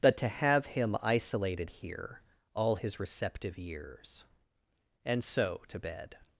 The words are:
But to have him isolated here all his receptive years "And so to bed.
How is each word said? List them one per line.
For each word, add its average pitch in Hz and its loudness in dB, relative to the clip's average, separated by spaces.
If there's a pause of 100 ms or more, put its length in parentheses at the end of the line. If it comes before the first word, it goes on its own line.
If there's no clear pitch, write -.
But 131 6
to 127 -2
have 143 4
him 113 0
isolated 98 2
here - -12 (300)
all 110 2
his 101 -4
receptive 98 -2
years 76 -10 (800)
"And 123 0
so 98 2
to 98 -8
bed. 82 -10 (220)